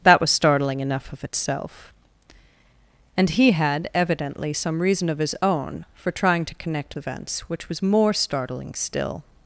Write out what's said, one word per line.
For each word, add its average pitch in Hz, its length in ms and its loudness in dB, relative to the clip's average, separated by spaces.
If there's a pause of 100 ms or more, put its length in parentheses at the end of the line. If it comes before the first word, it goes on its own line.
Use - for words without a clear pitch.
That 180 180 8
was - 100 0
startling 139 500 2
enough 135 320 -4
of 135 100 -12
itself. - 680 -8 (1200)
And 185 160 4
he 247 200 6
had 156 420 0
evidently 156 600 -2
some 160 300 -4
reason 180 280 2
of 147 80 -2
his 151 240 -2
own 165 420 0 (120)
for - 160 -4
trying 170 340 2
to - 80 -12
connect 151 440 -6
events - 520 -8
which - 200 -8
was 165 140 -6
more 208 300 4
startling 131 600 -4
still. - 520 -6 (200)